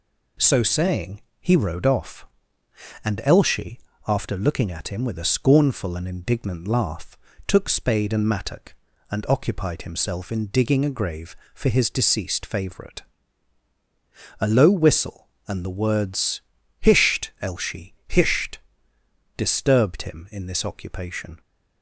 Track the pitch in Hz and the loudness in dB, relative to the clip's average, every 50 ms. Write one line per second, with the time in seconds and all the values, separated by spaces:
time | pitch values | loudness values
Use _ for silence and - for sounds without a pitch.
0 | _ _ _ _ _ _ _ - - - 143 123 110 - - - 165 190 156 104 | _ _ _ _ _ _ _ -2 0 2 2 2 2 0 0 0 0 0 0 -2
1 | 80 - 98 - - _ _ _ _ - 185 156 107 87 82 85 - 135 135 101 | -4 -8 -12 -14 -16 _ _ _ _ 2 4 4 4 0 -2 0 2 2 2 2
2 | - - - - - - _ _ _ _ _ _ _ _ _ - - - - - | -2 -8 -18 -18 -20 -20 _ _ _ _ _ _ _ _ _ -20 -20 -20 -20 -8
3 | - 107 104 104 - 139 151 202 - - - - - - 117 - - _ _ _ | -4 -4 -4 0 4 6 6 6 6 2 0 -4 -6 -10 -12 -14 -18 _ _ _
4 | _ - 104 101 - - 101 92 101 139 - - 120 95 85 80 - - 98 101 | _ -2 -2 -2 0 -4 -4 0 0 0 2 2 -2 -2 -2 -8 -8 -8 -6 -4
5 | 127 127 78 82 82 - - - - 131 139 156 147 139 - - - 90 87 87 | -4 -4 -4 -4 -4 -4 -4 0 4 6 6 8 6 4 0 -2 -6 -6 -4 -4
6 | 90 92 90 90 85 - 117 117 - 98 90 82 85 101 117 123 107 80 80 - | -4 -6 -6 -6 -2 -2 -2 0 -2 -6 -6 -6 -4 -2 0 0 0 -2 -6 -10
7 | - - - - _ - _ - - - - 202 - - - - - 123 113 107 | -12 -16 -18 -20 _ -20 _ -12 -2 2 2 2 4 2 -4 -2 0 0 0 2
8 | 104 98 110 110 107 110 107 92 - - - - _ - - _ _ _ _ _ | 0 0 0 0 2 0 0 -2 -4 -8 -10 -10 _ -20 -20 _ _ _ _ _
9 | _ _ - 107 107 - 135 - - 120 104 - - 92 85 - - 90 85 - | _ _ -6 -6 0 0 0 0 0 -4 -4 -2 -4 -4 -6 -6 -8 -8 -6 -6
10 | - 104 90 90 92 - 113 110 110 101 - 127 123 - 143 135 139 147 135 - | -4 -4 -4 -6 -6 -6 -4 -4 -4 0 0 0 2 2 2 2 2 -2 -2 -2
11 | 107 87 78 80 82 - - - - _ _ - - 135 98 127 120 - _ 131 | -4 -4 -4 -8 -12 -14 -16 -20 -20 _ _ -2 -2 2 2 2 0 0 _ -2
12 | 117 - - 113 92 - - - - - - 101 98 92 - - - - _ - | -2 0 0 -2 -4 -4 -6 -8 -6 -6 -6 -4 -4 -6 -8 -12 -18 -16 _ -20
13 | - _ _ _ _ _ _ _ _ _ _ _ _ _ _ _ _ _ _ _ | -20 _ _ _ _ _ _ _ _ _ _ _ _ _ _ _ _ _ _ _
14 | _ _ _ - - - - - 104 107 110 120 139 180 208 175 151 156 - - | _ _ _ -20 -20 -20 -6 -2 0 4 6 8 8 8 8 8 6 6 6 4
15 | - - - - _ _ _ _ _ - 98 92 87 92 92 98 110 107 107 107 | -2 -6 -10 -16 _ _ _ _ _ -6 -6 -4 -4 -6 -4 -2 0 0 2 0
16 | 104 92 98 - - - - - _ _ _ _ _ _ _ _ - 220 208 - | 0 -2 -4 -4 -4 -4 -4 -8 _ _ _ _ _ _ _ _ 6 6 6 6
17 | - - - - - - _ _ - 95 90 - - - - 90 85 - - _ | 4 2 0 -2 -6 -10 _ _ -8 -6 -6 -6 -8 -8 -8 -12 -16 -18 -20 _
18 | _ - - 185 - - - - - - - - _ _ _ _ _ _ _ _ | _ 2 2 4 4 4 0 -2 -4 -8 -10 -16 _ _ _ _ _ _ _ _
19 | _ _ _ _ _ _ _ - 107 - - - - 139 135 127 110 92 - - | _ _ _ _ _ _ _ -4 -4 -2 -4 -2 2 4 4 4 4 2 -2 -8
20 | - - - 82 85 - - 101 90 92 90 - - 101 - - - 92 - - | -10 -10 -10 -12 -16 -12 -10 -10 -8 -4 -6 -4 -4 -6 -8 -8 -12 -10 -8 -8
21 | 92 87 - - - - 80 - _ _ _ _ _ _ _ _ | -8 -8 -8 -10 -12 -12 -16 -18 _ _ _ _ _ _ _ _